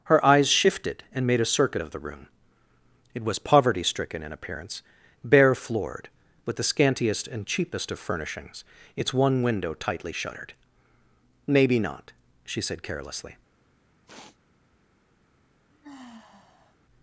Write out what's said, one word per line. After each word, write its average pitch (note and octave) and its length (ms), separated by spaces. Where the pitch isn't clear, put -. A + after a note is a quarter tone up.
Her D#3 220
eyes C#3 240
shifted - 640
and B2+ 160
made A#2+ 140
a A2+ 40
circuit A#2 360
of D#2+ 120
the - 80
room. C#2+ 280
It A#2 100
was A2 160
poverty B2 440
stricken D#2+ 400
in D2+ 80
appearance, D#2 520
bare C3+ 320
floored, F#2+ 540
with A#2 120
the A#2+ 60
scantiest B2+ 640
and A2+ 200
cheapest - 440
of D#2+ 80
furnishings, - 640
its - 180
one C3 280
window G2+ 320
tightly E2+ 400
shuttered. - 400
"Maybe C3+ 320
not," E2 340
she - 160
said - 220
carelessly. C#2+ 540